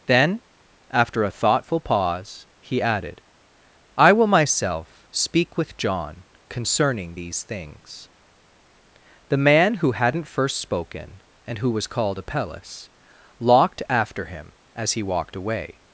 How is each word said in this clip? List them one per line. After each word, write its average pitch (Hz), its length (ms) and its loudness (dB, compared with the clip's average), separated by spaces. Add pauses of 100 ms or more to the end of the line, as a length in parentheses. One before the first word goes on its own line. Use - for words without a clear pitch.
Then 147 360 4 (480)
after 120 340 2
a 98 80 0
thoughtful 123 480 0
pause 95 680 -2 (120)
he 127 220 -4
added, 98 400 -4 (760)
"I 165 160 8
will 226 140 4
myself 117 840 0
speak - 460 -2
with - 200 -4
John 87 460 -4 (240)
concerning 113 680 -2
these 87 300 -10
things." - 680 -14 (1200)
The 139 80 2
man 156 380 4
who 156 180 0
hadn't 120 340 -2
first - 320 -4
spoken, 85 600 -8 (240)
and - 140 -8
who 120 120 0
was 107 160 -4
called 101 320 -4
Apelles, - 680 -10 (500)
locked 123 500 4
after 110 360 -2
him 82 280 -14 (220)
as 113 180 -4
he 110 100 -4
walked 90 320 -4
away. 98 460 -8 (120)